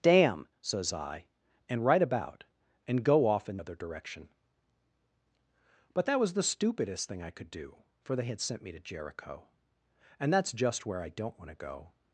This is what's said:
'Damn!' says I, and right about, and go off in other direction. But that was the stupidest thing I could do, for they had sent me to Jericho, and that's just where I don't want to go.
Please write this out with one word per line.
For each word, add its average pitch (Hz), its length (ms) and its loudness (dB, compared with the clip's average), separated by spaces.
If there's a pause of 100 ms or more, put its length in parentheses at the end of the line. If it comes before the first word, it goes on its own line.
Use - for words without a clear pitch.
'Damn!' 160 460 6 (140)
says 95 300 -4
I, 76 340 -8 (440)
and 117 160 -2
right 156 160 6
about, 117 420 -2 (440)
and 123 160 0
go 139 240 6
off 104 200 2
in 98 100 -8
other 87 160 -10
direction. 80 540 -12 (1600)
But 180 140 0
that 269 140 2
was 185 140 2
the 196 80 0
stupidest 135 680 -2
thing 92 140 -8
I 85 80 -8
could 85 200 -14
do, 69 280 -12 (260)
for 131 100 -4
they 123 100 -2
had 120 160 -6
sent - 220 -6
me 95 100 -10
to 82 80 -14
Jericho, 76 680 -12 (720)
and 143 120 2
that's 190 200 2
just 117 340 0
where 92 160 -4
I 82 60 -8
don't 107 300 -8
want 82 120 -14
to 78 60 -16
go. 71 340 -12 (240)